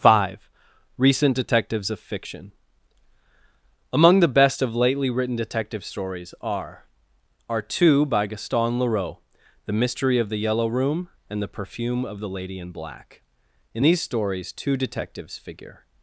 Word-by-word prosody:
Five, 100 -4 +5 0.5
Recent 135 +1 +4
Detectives 115 -4 0
of 110 - -5
Fiction - - -10 1.4
Among 170 +4 +8
the 170 - +6
best 135 0 +4
of 120 -3 -2
lately 130 +2 +2
written 125 0 -2
detective 110 -2 -4
stories 95 -2 -7
are - - -6 0.6
are 115 -1 -2
two 150 +6 +4
by 105 -6 +1
Gaston 115 +3 -2
Leroux, 110 -7 -1 0.5
"The 105 - -3
Mystery 125 +3 +1
of 115 -4 0
the 105 -1 -3
Yellow 110 +1 +1
Room" 140 +9 -1 0.2
and 105 0 -5
"The 100 - -5
Perfume 120 +5 -4
of 105 -5 -8
the 105 -1 -6
Lady 95 0 -7
in 90 -1 -10
Black." 80 -5 -13 0.5
In 120 +5 +1
these 165 +3 +5
stories 100 - -3
two 140 -1 -2
detectives 130 -1 -6
figure. - - -16
115 Hz, 145 wpm, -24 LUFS, 105-130 Hz, 1.4 s, Among